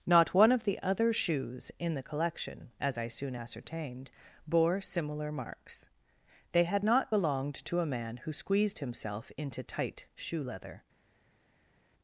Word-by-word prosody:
Not 170 -1 +7
one 215 +5 +9
of 250 -3 +3
the 200 -3 0
other 225 +5 +2
shoes 135 - 0
in 170 -1 -1
the 135 -3 -4
collection, 155 -4 -3
as 140 -3 0
I 115 0 -2
soon 125 +3 -2
ascertained, 125 +3 -6 0.4
bore 170 +3 +4
similar 150 -5 -1
marks; 130 -6 -7 0.6
they 175 0 +7
had 200 +4 0
not 235 +3 +4
belonged 145 -9 +1
to 175 - -1
a 170 - +1
man 120 -3 -4
who 155 +5 -6
squeezed 200 +6 +2
himself 115 -6 -4
into 140 -4 -4
tight - - -4
shoe 165 -3 -4
leather. 125 -8 -9
155 Hz, 150 wpm, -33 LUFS, 130-180 Hz, 0.6 s, one